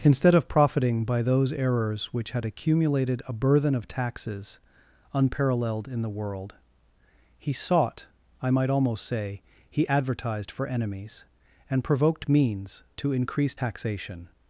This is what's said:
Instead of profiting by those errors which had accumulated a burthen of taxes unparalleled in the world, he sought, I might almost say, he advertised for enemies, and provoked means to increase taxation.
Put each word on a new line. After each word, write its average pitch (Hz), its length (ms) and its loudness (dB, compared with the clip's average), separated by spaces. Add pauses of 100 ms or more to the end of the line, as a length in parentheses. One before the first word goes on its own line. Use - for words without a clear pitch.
Instead 151 300 6
of 170 140 4
profiting 123 580 2
by 120 160 0
those 131 320 2
errors 117 580 -2
which 117 200 -4
had 120 120 -4
accumulated 139 840 0
a 123 60 -6
burthen 139 420 4
of 117 120 -4
taxes 110 720 -6 (560)
unparalleled 127 760 0
in 123 140 -4
the 113 80 -4
world, 101 460 -8 (840)
he - 160 -4
sought, - 540 0 (340)
I 127 80 0
might 131 220 2
almost 135 340 0
say, 104 360 -6 (280)
he - 180 0
advertised 127 640 -2
for 131 160 -6
enemies, 107 580 -6 (440)
and 131 140 0
provoked 151 460 0
means 113 540 0 (140)
to 143 140 -2
increase 131 440 -2
taxation. 101 760 -6 (220)